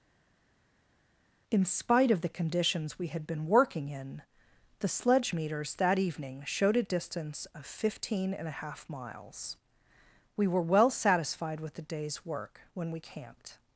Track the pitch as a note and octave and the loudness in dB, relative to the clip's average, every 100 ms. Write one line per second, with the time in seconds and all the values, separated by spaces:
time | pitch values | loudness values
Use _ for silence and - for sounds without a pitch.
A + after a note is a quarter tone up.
0 | _ _ _ _ _ _ _ _ _ _ | _ _ _ _ _ _ _ _ _ _
1 | _ _ _ _ _ G#3 F#3 - - A#3+ | _ _ _ _ _ 2 2 -2 2 4
2 | C4 F#3+ E3 - D#3+ E3+ E3+ F3 D3+ - | 6 4 0 -2 0 2 0 -2 -6 -6
3 | E3+ D#3 D3+ D#3 D#3 A3 C4 D#3+ C#3+ C#3 | -6 -6 -4 -4 4 4 4 0 -6 -8
4 | C3+ D3 - _ _ _ _ _ G3 - | -10 -12 -14 _ _ _ _ _ -4 0
5 | A#3+ B3+ B3 E3 D#3 D3+ D3+ - F3+ F#3+ | 4 4 2 -4 -4 -4 -6 0 2 4
6 | F#3+ D#3 C#3 C3+ C#3+ - G3+ A3+ G3 F3 | 0 -2 -8 -10 -8 2 4 4 2 -2
7 | - F3 D3+ D3 - D3+ - - A3 - | -2 -6 -6 -10 -12 -14 -14 -2 -2 -2
8 | - G3+ F#3+ F#3+ E3 C#3 D3+ D3 - C#3+ | -4 -2 -2 -4 -6 -8 -10 -10 -10 -10
9 | A#2+ G#2 G#2 - - - _ _ _ _ | -8 -12 -14 -14 -12 -14 _ _ _ _
10 | _ _ _ - G3+ F3+ E3 G3 B3+ - | _ _ _ 0 2 2 6 6 6 6
11 | G#3 F3+ D3+ - D#3+ D#3 D#3 - D#3 D#3 | 4 4 2 -4 -6 -4 -6 -10 -8 -6
12 | D3+ - E3+ C#3 G#2 - - - E3 E3 | -6 -8 -6 -8 -8 -16 -14 -6 -6 -6
13 | - - A#2+ - - - _ | -10 -14 -14 -18 -20 -20 _